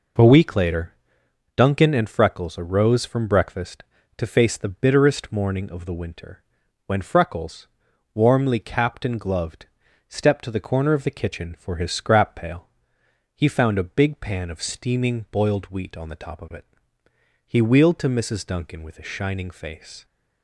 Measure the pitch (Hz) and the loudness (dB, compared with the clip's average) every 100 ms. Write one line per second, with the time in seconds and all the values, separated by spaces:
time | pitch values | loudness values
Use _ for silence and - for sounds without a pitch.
0 | _ - 117 143 165 104 87 82 85 _ | _ 6 8 8 6 0 0 -2 -6 _
1 | _ _ _ _ _ - 131 143 156 139 | _ _ _ _ _ 2 2 4 2 2
2 | 110 - 104 - 85 - 85 95 110 120 | -2 2 0 0 -10 -10 -2 2 4 2
3 | - 120 110 101 - - 87 - - _ | -2 -6 0 2 0 -6 -10 -14 -20 _
4 | _ - 117 - 117 - 104 95 131 139 | _ -10 -2 2 2 0 -10 -2 2 4
5 | 143 - - 107 98 95 101 87 90 85 | 4 0 -8 -4 -2 -4 -8 -12 -10 -8
6 | 85 - - 95 _ _ _ _ - 98 | -10 -12 -20 -20 _ _ _ _ -6 -6
7 | - 175 170 85 80 - _ _ _ _ | 0 2 2 -4 -10 -14 _ _ _ _
8 | _ 107 113 131 135 117 - - 120 - | _ 2 4 4 2 -2 -4 -4 -4 -4
9 | 123 113 98 92 82 - - _ _ _ | -8 -6 -4 -4 -4 -12 -20 _ _ _
10 | _ - 147 143 - 107 - 131 143 151 | _ 0 0 0 -6 -8 -4 -2 0 0
11 | 135 - 104 - 85 85 - 85 87 - | -2 -6 -8 -6 -12 -12 -10 -6 -6 -6
12 | - 110 101 - 85 85 _ _ _ _ | 2 2 2 -4 -12 -14 _ _ _ _
13 | _ _ _ _ 147 - 117 98 87 - | _ _ _ _ -2 2 0 0 -2 0
14 | 147 147 - 92 87 80 - - 127 123 | 0 0 -8 -8 -8 -10 -12 -8 -4 -2
15 | 123 120 107 101 104 101 92 95 90 - | -2 -4 -6 -2 0 -2 -6 -10 -10 -12
16 | 80 78 - 78 82 - _ _ _ _ | -14 -12 -14 -16 -16 -18 _ _ _ _
17 | _ _ _ _ _ 120 113 135 165 175 | _ _ _ _ _ 0 4 6 4 2
18 | 143 120 - 104 - 90 85 85 80 - | -2 -4 -4 -8 -6 -8 -8 -14 -16 -16
19 | - - 98 95 90 - 78 80 - - | -14 -8 -6 -6 -10 -12 -14 -14 -20 -20
20 | _ _ _ _ | _ _ _ _